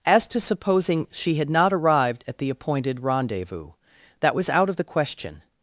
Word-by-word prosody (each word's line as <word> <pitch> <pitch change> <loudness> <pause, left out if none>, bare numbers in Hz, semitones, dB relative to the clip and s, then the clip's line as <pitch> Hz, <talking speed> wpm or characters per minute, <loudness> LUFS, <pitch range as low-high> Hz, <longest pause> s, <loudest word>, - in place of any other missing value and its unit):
As 225 - +6
to 240 - -2
supposing 185 -6 0
she 165 -2 -2
had 150 -1 -2
not 165 +4 +4
arrived 150 -9 +2
at - - -10
the 135 - -3
appointed 135 -1 -3
rendezvous, 105 - -4 0.5
that - - +3
was 185 -1 -2
out 185 +4 +4
of 195 - -4
the 175 - -2
question. 155 -5 -5
155 Hz, 180 wpm, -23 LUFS, 130-180 Hz, 0.5 s, As